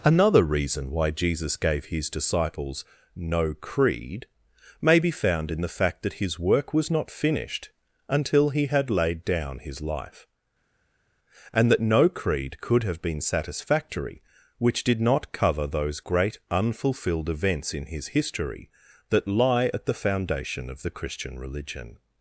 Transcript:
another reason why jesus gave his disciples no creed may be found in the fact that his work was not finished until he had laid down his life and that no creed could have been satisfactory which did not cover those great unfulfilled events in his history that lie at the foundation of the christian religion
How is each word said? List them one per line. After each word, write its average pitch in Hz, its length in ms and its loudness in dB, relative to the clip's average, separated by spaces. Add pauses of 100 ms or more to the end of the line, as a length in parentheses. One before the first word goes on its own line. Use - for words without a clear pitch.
another 170 400 6
reason 73 460 -2
why 78 220 0
jesus 80 460 -2
gave 76 280 0
his 80 240 -4
disciples 76 760 -4 (300)
no 82 380 0
creed 90 720 -2 (560)
may 165 180 6
be 170 120 2
found 82 400 0
in 80 100 -2
the 85 140 -4
fact 90 260 0
that 98 120 -2
his 92 260 -4
work 104 340 2
was 156 160 0
not 156 220 -2
finished - 580 -2 (400)
until 147 400 4
he 147 160 0
had 139 240 0
laid 85 340 2
down 71 360 -2
his - 200 -10
life 76 460 -6 (1300)
and 117 180 4
that 113 100 6
no 113 280 6
creed 69 540 -2
could 117 200 2
have 90 200 -4
been 78 180 -2
satisfactory - 1000 -4 (360)
which 120 260 0
did 113 160 2
not 123 320 0
cover 73 340 0
those 73 340 -4
great 90 400 0 (120)
unfulfilled 92 800 -2
events 82 440 -2
in 71 120 -6
his 78 220 -8
history 80 600 -4 (400)
that 107 160 2
lie 120 480 2
at - 120 -6
the - 80 -2
foundation 78 760 -4
of 65 140 -12
the - 80 -4
christian 65 480 -10
religion 65 580 -10 (220)